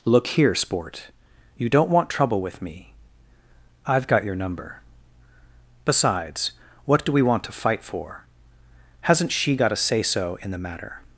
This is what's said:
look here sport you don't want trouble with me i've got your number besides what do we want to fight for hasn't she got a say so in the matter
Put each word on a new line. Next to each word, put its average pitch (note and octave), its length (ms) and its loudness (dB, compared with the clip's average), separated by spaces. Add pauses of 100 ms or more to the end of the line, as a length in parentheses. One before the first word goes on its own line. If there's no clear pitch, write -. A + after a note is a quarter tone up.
look A#2+ 240 4
here C3+ 280 4
sport - 560 -6 (440)
you A#2+ 120 -4
don't D3+ 220 4
want E3+ 180 2
trouble A#2 320 0
with F#2 220 -8
me E2 320 -14 (880)
i've C3 220 0
got G#2+ 180 4
your G2 120 -4
number F#2 440 -6 (1040)
besides F#2 680 -2 (320)
what D3 200 2
do D#3+ 60 0
we C#3+ 120 4
want A#2+ 220 2
to - 80 -14
fight - 300 -2
for - 420 -10 (760)
hasn't E3+ 300 2
she - 240 0
got A#2 160 2
a G#2 40 -2
say A2 260 0
so F#2 380 -4
in G2 120 -8
the F2+ 60 -6
matter F2 440 -10 (160)